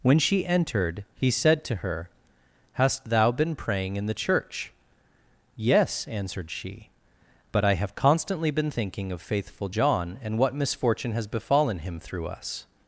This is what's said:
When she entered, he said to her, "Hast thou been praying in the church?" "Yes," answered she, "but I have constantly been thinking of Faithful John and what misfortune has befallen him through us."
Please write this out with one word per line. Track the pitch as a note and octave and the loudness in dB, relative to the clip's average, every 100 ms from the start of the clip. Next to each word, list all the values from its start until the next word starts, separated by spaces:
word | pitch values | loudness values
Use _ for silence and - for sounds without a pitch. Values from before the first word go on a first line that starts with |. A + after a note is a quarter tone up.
When | B2 D#3 | 6 4
she | - G3 | 4 0
entered, | E3+ F3+ E3 G#2+ E2+ F2 - - | 2 0 2 0 0 -2 -12 -2
he | B2+ | 0
said | - D#3 D#3 | 4 4 2
to | - G#2 | 0 -4
her, | G2 E2 E2+ _ _ _ _ _ _ | -2 -4 -8 _ _ _ _ _ _
"Hast | - C3 - A2+ | 0 0 0 0
thou | A2+ A2 | 4 4
been | B2 D#3+ D#3 | 4 0 -2
praying | - G2 F#2+ G2+ | -2 -2 0 -2
in | G#2 | -2
the | |
church?" | G#2+ - F#3 - - - _ _ _ _ _ _ _ _ - | -2 0 0 0 -10 -12 _ _ _ _ _ _ _ _ -2
"Yes," | A2 F3+ C#3 - - | 4 4 4 -2 -6
answered | A2 G2 - D#2+ | -4 -4 -6 -8
she, | - F#2+ G2 - _ _ _ _ _ _ | -8 -10 -12 -18 _ _ _ _ _ _
"but | G#2+ | 0
I | G2+ | 2
have | F2+ G2+ | 2 -2
constantly | - C#3 C3+ - F3 D#3+ | 2 2 2 0 -2 0
been | D3 D3+ | 0 -2
thinking | B2 G2+ - F#2+ | -2 -4 -4 -4
of | F2+ | -6
Faithful | - G#2 - - G2 | -2 -2 -2 -6 -4
John | G#2 C#3+ G#2 F2 A2 | 0 2 2 -2 -6
and | A#2 A2 | -4 0
what | B2+ C3+ | 0 0
misfortune | C#3 - B2 A2+ B2 | -4 0 0 0 -2
has | A2 G#2 | -4 -2
befallen | A2+ - C#3+ C#3+ F#2 | -6 2 2 2 -2
him | E2 E2 | -4 -8
through | - F2+ E2 | -6 -6 -6
us." | F2 - - - _ | -8 -10 -12 -14 _